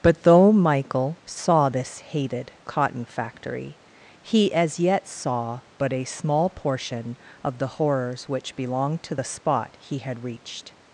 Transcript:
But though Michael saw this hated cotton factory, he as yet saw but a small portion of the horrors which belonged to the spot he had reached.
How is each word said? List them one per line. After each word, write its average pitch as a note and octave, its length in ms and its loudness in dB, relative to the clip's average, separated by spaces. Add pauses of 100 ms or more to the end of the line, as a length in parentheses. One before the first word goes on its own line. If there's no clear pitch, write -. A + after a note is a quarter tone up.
But E3 220 4
though F3+ 280 10
Michael D3 720 2
saw D#3 440 2
this B2+ 320 -4
hated B2+ 520 -6 (140)
cotton B2+ 380 -2
factory, B2 760 -10 (420)
he G#3 320 2
as E3 240 0
yet F3+ 300 0
saw B2 540 -6 (160)
but C3+ 140 -2
a C3 120 -4
small D#3 460 -2
portion B2 680 -6 (260)
of C3 140 -6
the C3 100 -4
horrors B2+ 640 -2
which C3 260 -6
belonged C3+ 480 -4
to D#3 120 -8
the C3+ 100 -4
spot - 560 -4
he C#3+ 200 -8
had A#2+ 240 -8
reached. - 500 -12 (200)